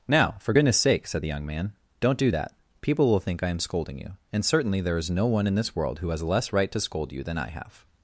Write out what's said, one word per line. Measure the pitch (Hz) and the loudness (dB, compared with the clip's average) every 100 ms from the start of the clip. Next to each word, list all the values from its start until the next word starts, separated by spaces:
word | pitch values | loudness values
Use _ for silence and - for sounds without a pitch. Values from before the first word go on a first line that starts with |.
| - | 2
"Now, | 151 - - | 2 2 0
for | - | 2
goodness | 117 143 - | 4 4 4
sake," | 139 101 - | 4 2 0
said | 82 | -4
the | 78 | -4
young | 73 | -4
man, | 73 78 101 - _ _ | -4 -4 -6 -8 _ _
"don't | 127 131 | 0 2
do | 131 | 2
that. | 80 - _ _ _ | 0 -4 _ _ _
People | - 151 135 | -2 2 4
will | 101 | 4
think | 95 85 | 0 -2
I | 90 | -2
am | 85 | -2
scolding | - 87 76 67 | -2 -4 -4 -10
you, | - 95 _ | -12 -14 _
and | 107 | -2
certainly | - 160 120 98 | 2 2 2 0
there | 87 85 | 0 0
is | 82 | 0
no | 90 117 | 0 2
one | 110 101 | 2 2
in | |
this | 98 113 | 0 -2
world | 85 71 76 | -2 -2 -2
who | 87 | -4
has | 80 | -2
less | 82 101 - | 0 -2 0
right | 101 98 | 0 0
to | 110 | -2
scold | - 80 71 | -4 -6 -6
you | 65 | -6
than | 69 82 | -6 -6
I | 58 | -6
have." | 73 - - _ _ | -10 -14 -20 _ _